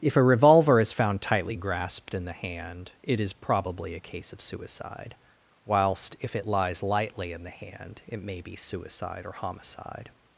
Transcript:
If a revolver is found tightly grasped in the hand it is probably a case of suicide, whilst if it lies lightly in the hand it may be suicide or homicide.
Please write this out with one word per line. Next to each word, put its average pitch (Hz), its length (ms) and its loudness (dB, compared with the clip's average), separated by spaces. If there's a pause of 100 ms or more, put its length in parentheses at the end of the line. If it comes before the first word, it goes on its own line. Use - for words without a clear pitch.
If 151 160 4
a 135 60 8
revolver 143 560 10
is 110 140 2
found 104 280 0
tightly 101 340 0
grasped 90 600 -4
in 90 100 -4
the 87 60 -8
hand 87 640 -10 (100)
it 120 160 0
is 101 140 -2
probably 92 600 -2
a 80 60 -8
case - 340 -12
of - 80 -14
suicide, - 720 -10 (520)
whilst 98 560 2
if - 160 -6
it 104 100 -4
lies 95 340 0
lightly 101 520 -2
in 82 100 -12
the - 80 -12
hand - 560 -16
it 107 160 -10
may 95 180 -8
be 92 140 -12
suicide 90 720 -8
or 92 60 -12
homicide. - 800 -10 (260)